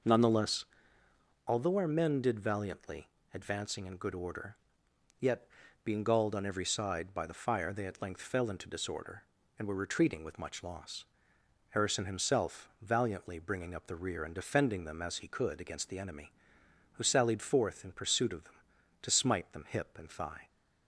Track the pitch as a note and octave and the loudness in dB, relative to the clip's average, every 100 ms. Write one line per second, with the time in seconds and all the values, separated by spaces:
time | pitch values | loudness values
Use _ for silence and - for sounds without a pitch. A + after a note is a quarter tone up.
0 | A#2 A2+ A#2 A2 G#2 - - _ _ _ | 6 8 8 6 2 -2 -6 _ _ _
1 | _ _ _ _ - A#2+ D#3 G3 E3+ D#3 | _ _ _ _ -2 2 2 2 2 2
2 | E3 C#3+ B2 A2 G#2 G#2 G2+ E2+ - D#2+ | 4 4 2 2 0 0 -2 -6 -10 -12
3 | - _ _ F#2 F#2 G2+ G#2 - F#2+ F#2 | -12 _ _ -12 -4 -4 -4 -6 -8 -6
4 | G#2 F2+ F2 E2 G2+ - _ _ _ _ | -6 -4 -6 -8 -12 -16 _ _ _ _
5 | _ _ B2+ A#2 - - - _ - G#2+ | _ _ -2 -2 -8 -20 -20 _ -4 0
6 | G#2+ A2+ G#2+ G#2 G2+ F#2 F#2 - G2+ E2+ | 4 4 4 0 -2 -2 -2 0 0 -2
7 | F2+ F#2 E2 - - A2 E2+ G2 F#2+ - | -2 -4 -6 -2 0 2 0 -2 -6 -6
8 | G2 F2+ - C3 A#2 F#2 D#2+ E2+ - D2+ | -8 -8 -2 0 0 -4 -8 -6 -4 -6
9 | - G2 _ _ _ - G#2 F#2+ G2 - | -8 -16 _ _ _ -8 -4 -2 -2 4
10 | E3 D#2+ D#2+ - D#2+ - F2 E2+ - - | 4 2 -10 -8 -8 -8 -10 -10 -10 -14
11 | - _ _ _ _ _ _ G#2+ G#2 - | -14 _ _ _ _ _ _ 0 2 0
12 | G2 F#2+ - C3 F2 - - _ G2+ A#2 | -2 -2 2 2 2 -6 -18 _ 0 2
13 | A#2+ F#2+ - E2+ F2 F#2+ F2 E2+ - E2+ | 2 -2 -8 -10 -4 -4 -4 -10 -8 -6
14 | F#2 E2+ D#2 E2+ - C#3 C#3 G2 D#2+ D#2 | -4 -4 -6 -6 2 4 4 0 -6 -6
15 | E2+ - - - A#2 C#2+ - D#2 - F#2 | -6 -6 -8 -2 -2 -2 -8 -8 -6 -6
16 | G2 D2 D2+ _ _ _ _ _ _ - | -6 -10 -16 _ _ _ _ _ _ -2
17 | A#2+ C#3 A#2 G#2+ - C#3+ G2+ - F#2+ - | 4 6 6 2 4 4 4 -2 -14 -6
18 | G2 - B2 E2+ - - _ _ _ _ | 0 2 2 -2 -12 -20 _ _ _ _
19 | - - C3 G2+ - - - A2+ - - | 2 4 4 2 0 -14 -6 -6 -6 -12
20 | E2 - D#2 D#2 - _ _ _ | -16 -8 -8 -8 -18 _ _ _